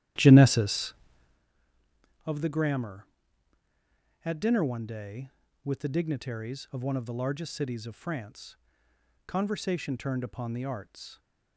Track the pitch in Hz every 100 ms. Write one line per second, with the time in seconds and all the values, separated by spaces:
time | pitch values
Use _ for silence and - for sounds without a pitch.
0 | _ - 143 135 135 - 104 - - -
1 | - _ _ _ _ _ _ _ _ _
2 | _ _ - 147 160 151 156 139 113 95
3 | - _ _ _ _ _ _ _ _ _
4 | _ _ 165 160 208 240 147 117 110 110
5 | 104 107 135 _ _ _ 139 139 143 147
6 | 160 139 - 113 110 139 - 131 131 135
7 | 117 120 131 143 165 - 135 117 113 -
8 | - 147 104 - - - _ _ _ _
9 | _ _ - 185 202 208 - 180 - 127
10 | 139 131 120 - 120 117 135 113 92 -
11 | - - _ _ _